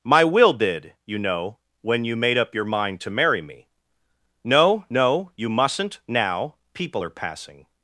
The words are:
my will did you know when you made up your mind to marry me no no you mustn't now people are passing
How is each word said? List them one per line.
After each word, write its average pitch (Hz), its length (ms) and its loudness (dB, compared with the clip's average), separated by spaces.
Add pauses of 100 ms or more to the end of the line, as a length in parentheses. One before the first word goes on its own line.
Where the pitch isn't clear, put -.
my 151 200 6
will 185 300 6
did 90 400 -4 (120)
you 104 140 -8
know 95 380 -4 (240)
when 117 240 -2
you 117 100 -4
made 120 220 0
up 117 180 0
your 107 100 -2
mind 104 360 -4
to 98 100 -10
marry 123 300 0
me 69 260 -18 (760)
no 170 440 4
no 131 460 0
you 113 140 -4
mustn't 135 580 -2
now 113 480 -2 (180)
people 139 300 -6
are 85 80 -6
passing 76 560 -12 (180)